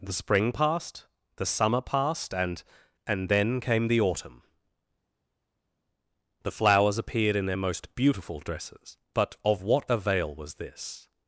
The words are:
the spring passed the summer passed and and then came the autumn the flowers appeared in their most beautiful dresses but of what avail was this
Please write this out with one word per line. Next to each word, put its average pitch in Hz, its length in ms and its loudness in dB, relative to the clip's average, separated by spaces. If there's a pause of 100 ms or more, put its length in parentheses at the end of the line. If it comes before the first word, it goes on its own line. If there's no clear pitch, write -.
the 92 100 -8
spring 104 380 0
passed 151 540 -2 (300)
the - 80 -6
summer 113 380 2
passed 143 520 -4
and 90 300 -2 (420)
and 95 220 -2
then 104 320 2
came 117 280 0
the 117 120 4
autumn 82 440 -2 (2000)
the 98 80 -4
flowers 104 460 4
appeared 107 400 0
in 98 80 0
their 95 100 -2
most 92 400 -4
beautiful 120 460 0
dresses - 580 -12 (160)
but - 300 0
of 104 180 2
what 120 300 0
avail 95 440 0
was 73 200 -12
this - 560 -14 (160)